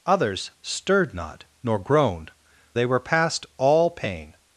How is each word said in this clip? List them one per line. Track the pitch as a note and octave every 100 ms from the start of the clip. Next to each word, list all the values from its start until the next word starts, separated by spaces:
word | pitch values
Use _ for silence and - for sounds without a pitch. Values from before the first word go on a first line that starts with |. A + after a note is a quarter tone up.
Others | - F#3+ A#2+ F#2+ - _
stirred | - - - G3 D#3
not, | F#2 D#2+ - - _
nor | A#2+ G#2+
groaned, | F2+ D3 B2+ E2+ D#2+ _ _ _ _
they | A#2+ B2
were | B2+
past | - D#3+ E3 - - -
all | C3+ D#3 E3+
pain. | E3+ A2 F2 D#2 _ _